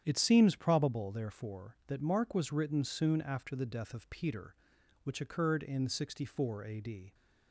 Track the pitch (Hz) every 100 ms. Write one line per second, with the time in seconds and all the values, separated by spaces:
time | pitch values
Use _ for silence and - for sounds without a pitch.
0 | - 139 - 233 214 - - 160 143 113
1 | 98 107 107 - 113 95 104 - - 139
2 | 147 196 233 190 147 147 156 151 135 -
3 | 156 160 143 135 - 131 127 117 110 117
4 | - - 165 110 87 - _ _ _ _
5 | - - 139 - 160 156 151 135 131 -
6 | 147 - 143 - 127 104 107 107 107 101
7 | 95 _ _ _ _